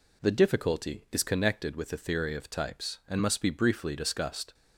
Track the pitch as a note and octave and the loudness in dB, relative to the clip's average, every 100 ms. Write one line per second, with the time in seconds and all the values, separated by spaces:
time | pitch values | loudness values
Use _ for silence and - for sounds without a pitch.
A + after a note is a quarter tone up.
0 | _ _ G2+ G2+ G3 - F2+ D#2+ D#2 C#2+ | _ _ 0 6 4 4 0 -2 -4 -8
1 | _ - - F#2 G#2 - D#2+ D2+ D#2+ E2+ | _ -4 0 2 2 0 -4 -4 -6 -6
2 | - E2 D#2 D2 - - D2+ - - - | -2 0 0 -4 -6 -6 -6 -6 -10 -10
3 | - G2 G2+ - G2 D#2 A#2+ A2 E2 C#2+ | -4 0 0 2 0 4 2 2 -4 -2
4 | D2+ - D#2+ - - _ _ | -4 -2 -4 -6 -12 _ _